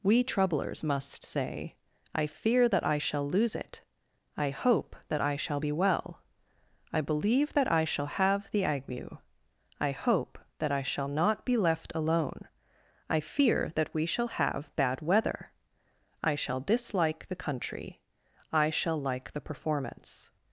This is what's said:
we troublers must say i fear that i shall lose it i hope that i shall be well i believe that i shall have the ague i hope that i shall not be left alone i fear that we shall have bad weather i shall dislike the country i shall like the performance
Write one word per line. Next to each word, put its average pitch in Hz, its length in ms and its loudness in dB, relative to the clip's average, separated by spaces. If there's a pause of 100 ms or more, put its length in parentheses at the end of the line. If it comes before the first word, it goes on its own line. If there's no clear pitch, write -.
we 233 200 6
troublers 180 600 0
must 143 400 -2
say 147 520 -4 (400)
i 156 100 2
fear 240 420 2
that 202 160 2
i 151 140 2
shall 143 300 -2
lose 208 280 2
it - 280 -8 (520)
i 147 140 0
hope - 460 2 (140)
that 151 120 0
i 143 140 0
shall 143 240 -2
be 147 160 0
well 170 500 0 (680)
i 156 80 2
believe 202 500 2
that 277 180 2
i 160 140 4
shall 156 220 -2
have 196 460 0
the 202 120 2
ague 143 540 -4 (640)
i 143 100 0
hope - 480 0 (200)
that 147 120 0
i 139 120 -2
shall 139 260 -4
not 170 360 0
be 247 120 2
left 170 360 0
alone 160 540 0 (600)
i 160 100 2
fear 190 560 2
that - 180 0
we 156 120 0
shall 240 240 -2
have - 480 -2
bad 131 240 0
weather 185 500 0 (720)
i 147 120 0
shall 131 260 -2
dislike - 680 0
the 185 80 -6
country - 680 -6 (520)
i 156 160 2
shall 160 300 -2
like 131 340 -4
the 147 80 -4
performance - 880 -6 (220)